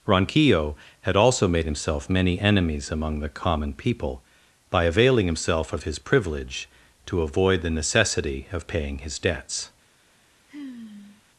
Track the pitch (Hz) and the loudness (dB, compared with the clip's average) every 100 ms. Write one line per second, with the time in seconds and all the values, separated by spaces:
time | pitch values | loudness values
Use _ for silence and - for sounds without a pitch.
0 | - 92 98 151 151 87 76 76 - _ | 4 2 4 4 4 4 2 -6 -16 _
1 | - 95 120 123 98 85 78 76 - 73 | 0 4 4 4 2 2 0 -4 -2 -4
2 | - 92 92 87 101 101 85 73 71 78 | 0 2 2 2 4 4 2 -4 -6 -4
3 | 78 76 76 - 92 78 76 71 123 117 | -4 -4 -6 -4 -2 0 -4 -4 -4 -2
4 | 71 64 _ _ _ _ _ 90 85 87 | -6 -8 _ _ _ _ _ 0 2 4
5 | 127 123 92 80 - 82 80 82 80 78 | 4 4 2 -2 -2 -2 -2 -6 -6 -8
6 | - 139 92 73 65 - - _ _ _ | 0 0 0 -6 -8 -12 -14 _ _ _
7 | - 92 78 85 95 92 85 80 76 113 | -6 -2 0 2 4 2 0 -2 0 2
8 | 104 - 76 67 - 85 - 85 71 69 | 2 0 -4 -8 -8 -10 -6 -6 -4 -8
9 | 78 - 95 73 - - - _ _ _ | -10 -4 -4 -4 -8 -10 -12 _ _ _
10 | _ _ _ _ _ 294 277 240 220 208 | _ _ _ _ _ -14 -14 -14 -18 -18
11 | 202 202 _ | -20 -20 _